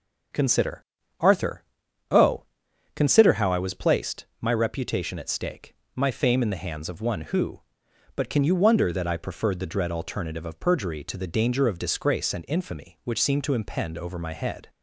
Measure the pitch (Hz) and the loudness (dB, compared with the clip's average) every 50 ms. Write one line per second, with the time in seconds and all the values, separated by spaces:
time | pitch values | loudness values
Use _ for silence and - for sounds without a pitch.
0 | _ _ _ _ _ _ - - 139 123 - - 95 76 - - _ _ _ _ | _ _ _ _ _ _ -2 0 0 2 2 2 0 0 -2 -8 _ _ _ _
1 | _ _ _ _ 165 185 202 - - 85 - - _ _ _ _ _ _ _ _ | _ _ _ _ 4 4 4 4 0 -4 -4 -8 _ _ _ _ _ _ _ _
2 | _ _ - 220 170 87 69 - _ _ _ _ _ _ _ _ _ _ _ - | _ _ 6 6 6 6 2 -2 _ _ _ _ _ _ _ _ _ _ _ 0
3 | 147 139 - - 220 185 113 95 110 95 90 90 92 92 - _ - 165 143 - | 0 6 6 8 8 8 6 4 2 2 2 0 0 -4 -6 _ 2 2 2 2
4 | - - - - - _ _ _ - 113 120 110 113 110 - 143 123 - - 98 | 0 -6 -10 -12 -14 _ _ _ -2 0 2 2 2 0 0 -4 -4 -2 -2 -4
5 | 82 - 95 82 71 - - - - 82 - - - - _ _ _ _ _ 127 | -2 -4 -6 -8 -6 -6 -6 -4 -4 -6 -6 -10 -18 -20 _ _ _ _ _ -2
6 | 139 139 123 - - 127 120 131 123 110 98 78 87 85 80 78 76 82 87 92 | -2 -2 0 2 2 2 4 4 2 0 -2 -2 -4 -6 -6 -6 -6 -8 -8 -4
7 | 110 117 110 - 120 - - 190 120 80 - - _ _ _ _ _ _ _ _ | -2 -2 -2 -2 -4 -2 0 0 0 -2 -4 -12 _ _ _ _ _ _ _ _
8 | _ - _ - 131 - - 147 139 147 185 175 185 220 233 170 107 87 85 92 | _ -10 _ -4 -4 0 2 2 2 4 2 4 4 4 4 4 2 2 0 0
9 | 85 85 87 82 - - 85 - - 107 95 87 92 82 - 101 90 87 85 82 | 0 0 -2 -2 -4 -10 -6 -2 0 0 0 0 -4 -4 -2 -2 -2 0 -2 -4
10 | 82 - - 104 87 80 80 80 80 82 80 _ - 175 180 143 104 87 78 76 | -6 -4 -4 -4 -4 -4 -4 -6 -6 -8 -10 _ 0 2 2 2 0 -4 -4 -4
11 | 73 - - 92 95 87 - 110 113 120 123 131 139 117 92 85 - 85 - - | -8 -8 -6 -6 -6 -2 0 0 0 0 2 2 0 0 0 -2 -4 -4 -6 -2
12 | - 147 127 73 - - - 87 - - 143 185 175 - - 73 - - _ _ | -2 -2 -2 0 -2 -4 -6 -6 -4 -2 -2 -2 -2 -4 -8 -8 -8 -14 _ _
13 | _ 120 117 - - - 139 143 143 - 135 113 107 - - - 104 82 80 82 | _ -6 -4 -2 0 0 0 -2 0 0 -2 -2 -2 -4 -4 -4 -4 -4 -6 -6
14 | 82 87 90 85 85 80 78 - 127 117 - - - - _ _ | -6 -6 -6 -6 -6 -6 -6 -6 -6 -6 -6 -8 -14 -20 _ _